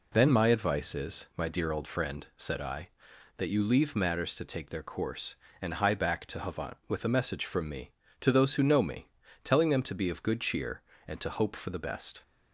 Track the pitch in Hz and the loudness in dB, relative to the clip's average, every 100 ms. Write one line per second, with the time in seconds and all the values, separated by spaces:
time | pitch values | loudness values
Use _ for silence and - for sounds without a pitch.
0 | _ 107 135 120 113 113 92 73 - 73 | _ 4 6 6 6 4 2 0 0 -2
1 | 69 - - - 82 82 80 76 73 - | -4 -6 -8 -4 -2 -2 -2 -2 -4 -4
2 | 76 71 - - - 69 67 71 90 _ | -4 -6 -12 -6 -4 -2 -4 -6 -10 _
3 | - - - - 90 104 104 127 147 107 | -20 -20 -20 -6 -2 0 4 4 4 2
4 | 90 85 85 - 85 82 73 80 - - | 0 0 -4 -6 -6 -8 -6 -8 -8 -6
5 | 76 67 - - - - 87 82 104 104 | -4 -4 -8 -8 -20 -10 -8 2 2 4
6 | 87 85 - 87 90 80 69 - _ 104 | 0 0 -4 -6 -6 -6 -8 -10 _ -2
7 | 113 127 - 95 - 92 78 69 - _ | 2 0 0 -4 -4 -4 -4 -8 -12 _
8 | _ _ - 127 135 - 139 147 85 - | _ _ 4 4 4 2 4 4 2 -4
9 | - _ - - - 139 165 135 - 95 | -14 _ -20 -16 2 4 4 2 0 -2
10 | 92 82 - 113 - 73 62 - _ - | -2 -2 -2 -2 -2 -2 -4 -10 _ -20
11 | - 78 - - 107 - - 87 - - | -12 -6 -6 0 -2 -2 -8 -6 -6 -6
12 | - - _ _ _ | -8 -8 _ _ _